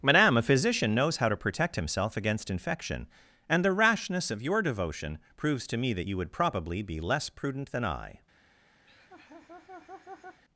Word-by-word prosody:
"Madame, 140 Hz, -2 st, +8 dB
a 115 Hz, -, +5 dB
physician 135 Hz, -, +3 dB
knows 145 Hz, +6 st, +2 dB
how 115 Hz, -, +2 dB
to 105 Hz, -, -1 dB
protect -, -, -1 dB
himself 90 Hz, +8 st, -2 dB
against 105 Hz, 0 st, -2 dB
infection, 90 Hz, -9 st, -5 dB, 0.4 s
and 165 Hz, +3 st, +3 dB
the 195 Hz, -, +4 dB
rashness 195 Hz, -, +3 dB
of 110 Hz, -2 st, -5 dB
your 195 Hz, -, +1 dB
devotion 85 Hz, -, -4 dB, 0.2 s
proves 145 Hz, -6 st, -2 dB
to 115 Hz, -, -4 dB
me 125 Hz, 0 st, 0 dB
that 90 Hz, -2 st, -6 dB
you 100 Hz, -1 st, -5 dB
would 90 Hz, -, -5 dB
probably 95 Hz, -, -2 dB
be 80 Hz, -5 st, -8 dB
less 85 Hz, -, -1 dB
prudent 140 Hz, -1 st, -7 dB
than -, -, -4 dB
I" -, -, -6 dB
115 Hz, 160 wpm, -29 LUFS, 95-155 Hz, 0.4 s, Madame